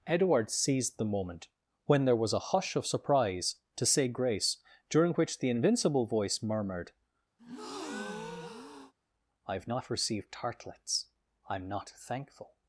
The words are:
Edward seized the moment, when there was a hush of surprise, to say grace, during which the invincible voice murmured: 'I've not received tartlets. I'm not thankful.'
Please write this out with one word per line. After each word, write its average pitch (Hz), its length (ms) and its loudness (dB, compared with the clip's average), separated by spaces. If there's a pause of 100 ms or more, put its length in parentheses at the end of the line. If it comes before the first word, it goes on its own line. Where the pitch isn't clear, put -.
Edward 165 420 4
seized - 480 0
the 113 80 0
moment, 95 420 -4 (380)
when 143 200 6
there 127 100 6
was 113 180 0
a 101 160 -2
hush - 260 0
of 127 120 -2
surprise, 110 680 0 (200)
to 123 100 0
say 135 220 4
grace, 120 500 0 (320)
during 165 240 4
which - 280 0
the 131 100 0
invincible 139 560 2
voice 107 360 0
murmured: 101 500 -2 (2500)
'I've 95 220 -8
not 120 220 -6
received 110 420 -4
tartlets. - 760 -6 (440)
I'm 95 180 -6
not 98 220 -6
thankful.' - 680 -12 (140)